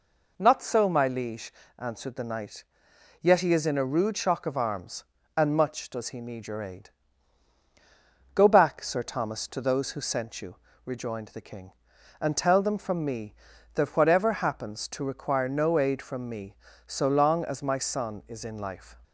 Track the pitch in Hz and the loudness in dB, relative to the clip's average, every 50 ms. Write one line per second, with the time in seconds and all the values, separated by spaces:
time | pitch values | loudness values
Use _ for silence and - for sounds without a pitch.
0 | _ _ _ _ _ _ _ _ 185 226 269 269 - - - 226 208 190 170 147 | _ _ _ _ _ _ _ _ 6 6 6 6 0 0 2 4 4 4 4 4
1 | 135 131 127 127 123 117 110 117 - - _ - - _ _ - 127 120 113 - | 2 2 0 -2 -4 -4 -6 -10 -12 -16 _ -20 -20 _ _ -8 -8 -8 -8 -8
2 | - 139 117 - 120 113 113 113 104 - - - _ _ _ _ _ _ _ _ | -10 -10 -8 -6 -6 -6 -6 -8 -8 -10 -14 -20 _ _ _ _ _ _ _ _
3 | - _ _ _ - 170 180 170 180 175 170 160 147 160 143 139 135 127 143 160 | -20 _ _ _ 4 4 4 4 4 2 2 2 2 0 0 0 -2 0 0 0
4 | 196 220 208 - - 190 175 - - 160 139 139 120 110 104 92 90 - - - | 0 0 -2 -2 0 0 -2 0 -2 -6 -2 -2 0 0 -2 -4 -8 -12 -16 -16
5 | - _ _ _ _ _ _ 160 156 147 147 156 156 147 - - - - - 123 | -16 _ _ _ _ _ _ 2 2 2 4 2 2 2 0 -12 -12 -8 -8 -8
6 | 113 - - 120 117 120 117 117 104 - 107 107 107 95 92 95 - - _ _ | -8 -8 -10 -10 -10 -10 -10 -10 -8 -8 -8 -6 -6 -8 -10 -12 -18 -20 _ _
7 | _ _ _ _ _ _ _ _ _ _ _ _ _ _ _ _ _ _ _ _ | _ _ _ _ _ _ _ _ _ _ _ _ _ _ _ _ _ _ _ _
8 | _ _ _ _ _ _ _ - 202 208 202 196 165 - - - - - - 127 | _ _ _ _ _ _ _ 6 6 8 10 8 8 6 2 -8 -10 -6 -4 -4
9 | 117 - - 131 113 107 110 110 - - - 139 117 131 131 135 135 - - 151 | -4 -4 -6 -6 -4 -4 -6 -8 -8 -8 -8 -4 0 0 0 0 0 -4 -6 -8
10 | - - - 127 113 113 - - 107 90 - _ _ _ _ _ _ 123 127 113 | -6 -4 -4 -4 -4 -6 -10 -12 -12 -12 -14 _ _ _ _ _ _ -10 -8 -6
11 | - 120 113 113 107 - - 113 - - - 98 92 95 _ _ _ _ _ _ | -6 -6 -6 -6 -8 -10 -12 -14 -14 -12 -16 -14 -16 -18 _ _ _ _ _ _
12 | _ - - _ - 156 151 - - 175 180 196 196 208 214 196 - - 180 170 | _ -20 -10 _ -2 -2 -2 2 4 4 4 6 4 2 -2 -4 -4 -4 -4 -2
13 | 156 143 131 113 107 101 - _ - - - - - _ _ - 147 135 - 165 | -2 -4 -4 -4 -8 -10 -14 _ -20 -20 -20 -20 -20 _ _ -2 -2 0 4 4
14 | 151 160 170 185 196 226 214 - 190 156 - - - 104 107 - - - - - | 6 6 6 4 4 0 -2 0 -2 -4 -2 -4 -10 -10 -8 -10 -12 -12 -8 -6
15 | 143 135 135 - - - 139 135 131 131 139 147 151 165 170 156 135 139 139 131 | -6 -6 -6 -6 -4 0 0 0 0 0 0 0 0 2 2 2 2 2 0 -2
16 | - - 139 127 123 120 117 107 98 98 - _ _ - - _ _ - - - | -6 -10 -8 -8 -8 -8 -8 -8 -10 -12 -16 _ _ -20 -20 _ _ -14 -4 0
17 | 147 135 139 143 143 151 160 170 170 - 135 - 143 139 135 135 - - - 143 | 0 2 4 4 4 4 2 0 -2 -6 -6 -6 -4 -4 -2 -2 -4 -4 -4 -4
18 | 120 110 107 101 - - 117 107 120 113 110 107 104 98 92 87 - - - - | -6 -6 -8 -12 -12 -14 -14 -10 -10 -10 -8 -6 -8 -8 -8 -10 -16 -20 -20 -20
19 | - _ | -20 _